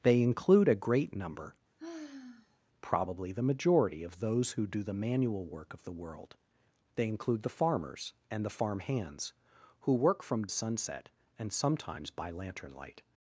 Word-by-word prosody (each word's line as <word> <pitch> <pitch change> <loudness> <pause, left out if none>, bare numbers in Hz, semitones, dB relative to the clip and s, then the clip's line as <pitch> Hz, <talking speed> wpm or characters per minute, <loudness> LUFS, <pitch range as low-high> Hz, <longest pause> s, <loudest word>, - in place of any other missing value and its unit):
They 120 0 +7
include 185 - +7
a - - +8
great 120 +7 +1
number, 90 -6 -9 1.3
probably 95 0 -2
the 120 - -3
majority 140 - +4
of 85 +1 -13
those 120 +2 +1
who 110 - -1
do 105 +1 -4
the 105 - -6
manual 110 -1 0
work - - -13
of - - -18
the - - -10
world. 85 -3 -13 0.6
They 120 -2 0
include 110 +1 -2
the 125 - -2
farmers 165 +3 -1 0.2
and 110 0 -3
the 105 - -5
farm 105 -4 -2
hands, 95 - -5 0.5
who 135 - +3
work 150 +10 +3
from 110 -5 -2
sunset, 115 +1 -3 0.3
and 110 -3 -7
sometimes 140 - -1
by 85 - -8
lantern 90 -5 -10
light. 70 +1 -15
110 Hz, 160 wpm, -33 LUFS, 95-125 Hz, 1.3 s, a